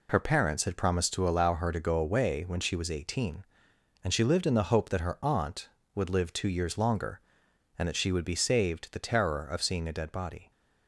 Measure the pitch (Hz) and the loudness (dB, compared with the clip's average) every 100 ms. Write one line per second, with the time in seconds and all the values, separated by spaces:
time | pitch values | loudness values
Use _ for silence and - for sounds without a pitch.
0 | - 98 - 151 90 78 - 87 92 87 | 2 0 2 2 2 0 -4 0 2 2
1 | - - 90 85 85 82 85 82 82 82 | 0 0 2 4 2 2 -2 -2 0 0
2 | 78 113 110 71 87 87 - 90 85 76 | 2 0 0 -2 -4 -4 -2 -4 -4 -6
3 | 76 - 107 78 - _ _ _ _ _ | -6 -4 -4 -6 -16 _ _ _ _ _
4 | 95 - 113 180 175 117 98 113 - 95 | -2 2 4 4 4 2 4 4 4 -2
5 | 85 - 143 127 76 - - _ _ - | -2 -2 0 0 -2 -8 -16 _ _ -4
6 | 95 95 85 - 101 87 85 - 110 107 | 0 2 0 -2 -2 0 -2 0 0 0
7 | 52 - _ _ _ _ _ - 85 - | -4 -10 _ _ _ _ _ -4 -2 0
8 | 98 90 85 85 - 123 92 82 - - | 0 0 -2 -2 2 2 2 -2 -8 -12
9 | - 117 92 73 71 87 - 90 82 80 | 0 2 2 0 -4 -4 -2 -2 -2 -4
10 | 78 92 90 73 - _ _ _ | -6 -6 -8 -10 -20 _ _ _